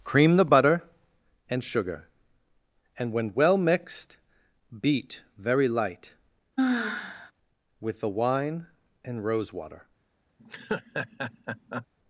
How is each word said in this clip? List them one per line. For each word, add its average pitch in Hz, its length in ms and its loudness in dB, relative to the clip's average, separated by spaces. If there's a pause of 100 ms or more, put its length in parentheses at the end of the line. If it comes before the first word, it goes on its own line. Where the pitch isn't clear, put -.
Cream 156 340 6
the 190 80 6
butter 143 380 6 (640)
and 127 140 -4
sugar, 90 460 -4 (880)
and 120 160 -4
when 113 200 -2
well 151 220 4
mixed, - 640 -2 (640)
beat - 400 -2 (160)
very 123 320 0
light, 107 440 -4 (1700)
with 110 200 -6
the 110 100 -2
wine 135 580 -2 (360)
and 120 220 -8
rose 110 280 -4
water. 78 340 -14 (2250)